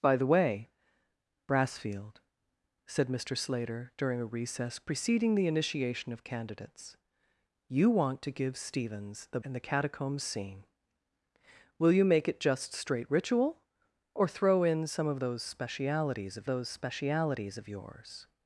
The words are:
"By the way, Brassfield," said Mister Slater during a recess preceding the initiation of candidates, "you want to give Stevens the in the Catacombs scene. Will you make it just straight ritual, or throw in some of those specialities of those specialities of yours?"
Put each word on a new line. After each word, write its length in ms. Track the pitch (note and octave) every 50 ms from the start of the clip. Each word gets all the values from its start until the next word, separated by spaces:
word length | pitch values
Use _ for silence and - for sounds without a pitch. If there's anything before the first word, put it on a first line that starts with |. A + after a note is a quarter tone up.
"By 140 | - C#3 C3+
the 100 | B2+ C3+
way, 420 | C3 D#3+ F#3 F3+ C3 G#2 G2+ A2+ _ _ _ _ _ _ _ _ _ _ _ _ _ _ _ _
Brassfield," 720 | - C#3 C3+ C3 - - - - G#2+ G2+ G2 G2+ G#2+ _ - _ _ _ _ _ _ _ _ _ _ _ _ _
said 200 | - - - C#3
Mister 280 | B2 B2+ A#2+ - - C3
Slater 560 | - - - C3 A#2+ A#2+ A2+ A#2 A#2 B2 B2 _
during 220 | - C#3+ C3 B2 A#2+
a 60 | A#2+
recess 540 | G#2+ A#2 A#2 A#2+ A#2+ - - B2 A#2+ - -
preceding 560 | _ - D3 - - - A#3 A3+ A3+ A3+ G#3+
the 100 | G3+ F#3+
initiation 680 | E3 D#3 D#3 D3+ - - D3+ C3 B2 B2 - - B2
of 120 | A#2 A2+ _
candidates, 720 | - B2 A#2 A2+ G#2+ G#2+ - G#2+ - _ - - - - _ _ _ _ _ _ _ _ _ _ _ _ _ _
"you 240 | _ C3 C3+ F3+ A#3+
want 320 | A#3 G3+ D3 C3 C3 - -
to 80 | C#3+
give 260 | C3 - C3 C3 B2+
Stevens 680 | - - - - C3+ A#2+ A2+ G#2+ G#2 G#2 G2+ G#2 - - _
the 100 | - B2 A2
in 80 | - B2+
the 100 | B2 -
Catacombs 600 | - C#3 C#3+ C#3+ C#3+ - - C#3 C3+ C#3+ C#3 -
scene. 400 | - - A2+ G2 G2 G2 G2 - _ _ _ _ _ _ _ _ _ _ _ _ _ _ _ _ - - - - _ _
Will 160 | _ E3 E3 F3+
you 100 | F#3+ G3
make 240 | F#3+ E3+ D#3+ D#3
it 100 | - -
just 360 | - - D3 C3 - - - -
straight 360 | - - - C#3 A#2 A#2+ -
ritual, 540 | C#3 E3+ - - B3 A#3 B3+ D4+ E4 _ _ _ _ _ _ _ _ _ _ _ _
or 140 | - G3+
throw 340 | - - - G3+ G3 F#3+ F#3
in 240 | F3 E3+ D#3+ D#3+ D#3+
some 220 | D3+ - - D#3
of 120 | D3+ C#3+ C3
those 220 | C3 B2 A#2+ A2+
specialities 960 | - - - - B2+ A#2 - - C3+ C3+ D3 D#3 D#3 C#3+ A#2+ A2 G2 F#2+ -
of 140 | A#2 G#2+
those 220 | - C3 B2+ A#2+
specialities 920 | - - - - B2+ - - D3 C#3 D3 D#3+ E3 D#3 C3+ A2 G#2 G2+ G2
of 140 | B2 A#2 -
yours?" 580 | G#2 G2 - - - - - - - - - _ _ _ _